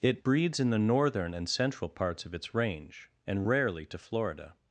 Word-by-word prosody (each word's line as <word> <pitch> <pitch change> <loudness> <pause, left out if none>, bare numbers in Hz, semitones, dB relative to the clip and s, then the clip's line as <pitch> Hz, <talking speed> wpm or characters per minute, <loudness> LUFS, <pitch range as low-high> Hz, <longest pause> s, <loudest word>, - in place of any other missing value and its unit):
It 125 -1 +2
breeds 150 +4 +3
in 125 -3 +3
the 110 - +2
northern 110 -6 +2
and 85 0 -6
central 125 -1 0
parts 85 +1 -4
of 85 - -14
its 85 - -8
range, 95 -11 -3 0.2
and 100 0 -1
rarely 115 - +2
to - - -11
Florida. 110 -10 -5
110 Hz, 190 wpm, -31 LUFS, 85-130 Hz, 0.2 s, breeds